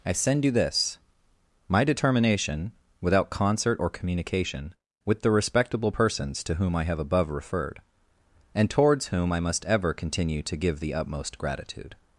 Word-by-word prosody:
I 90 - 0
send 130 +10 +2
you 140 - +4
this 120 - +2 0.7
my 120 - +4
determination 115 - +2 0.3
without 95 +1 +3
concert 110 +4 +1
or 85 - 0
communication 90 -5 -4 0.3
with 105 +1 0
the 115 - +3
respectable 110 +1 +2
persons 90 - -1
to 85 - -3
whom 90 -1 -1
I 85 - 0
have 85 0 -3
above 80 +2 +1
referred, 70 -1 -5 0.7
and 105 0 +3
towards 145 -1 +4
whom 90 -2 -1
I 85 - 0
must 85 0 -1
ever 95 -7 +2
continue 80 -2 -3
to 90 - -5
give 80 -2 -1
the 75 -2 -5
utmost - - -5
gratitude. - - -8
90 Hz, 160 wpm, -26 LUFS, 85-110 Hz, 0.7 s, you